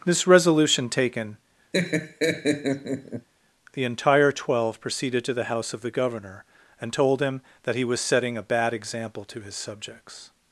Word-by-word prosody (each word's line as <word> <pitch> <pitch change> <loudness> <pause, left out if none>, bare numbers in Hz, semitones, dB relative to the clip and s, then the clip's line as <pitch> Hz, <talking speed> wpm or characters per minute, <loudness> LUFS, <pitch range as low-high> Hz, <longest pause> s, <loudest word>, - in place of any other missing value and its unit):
This 175 0 +2
resolution 165 -8 +6
taken, 115 -4 -2 2.4
the 135 - -3
entire 140 +4 +4
twelve 115 -4 -2
proceeded 125 -2 -3
to 135 - -2
the 120 -2 -3
house 115 -1 -4
of - - -9
the 120 -1 -6
Governor 110 -7 -5 0.3
and 115 0 -9
told 135 0 +2
him 135 -1 -2 0.2
that - - -2
he 125 +1 -1
was 120 0 -1
setting 120 -1 +1
a 105 - -7
bad 115 -1 0
example 110 -1 -9
to 115 - -13
his 100 -1 -15
subjects. 105 -1 -12
120 Hz, 150 wpm, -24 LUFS, 115-135 Hz, 2.4 s, resolution